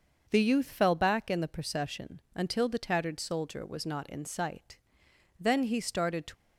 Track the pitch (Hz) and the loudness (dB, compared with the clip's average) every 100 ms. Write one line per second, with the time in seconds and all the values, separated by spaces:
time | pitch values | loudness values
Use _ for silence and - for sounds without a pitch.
0 | _ _ _ 214 214 269 254 - 190 165 | _ _ _ 4 6 2 0 4 4 6
1 | 190 220 - 180 156 - - 151 147 - | 4 2 0 -2 -2 -4 -4 -4 -4 -8
2 | - - _ - 180 226 240 226 - 175 | -12 -16 _ -4 -2 2 0 0 0 0
3 | 165 156 - 165 156 - - 156 160 147 | 0 -6 -4 -2 -4 -8 -8 -6 -6 -6
4 | - 143 147 - 170 - _ - _ _ | -6 -10 -8 -4 -4 -6 _ -20 _ _
5 | _ _ _ _ 190 269 240 233 - - | _ _ _ _ 2 2 2 0 0 0
6 | 170 170 - - _ | 0 -2 -8 -18 _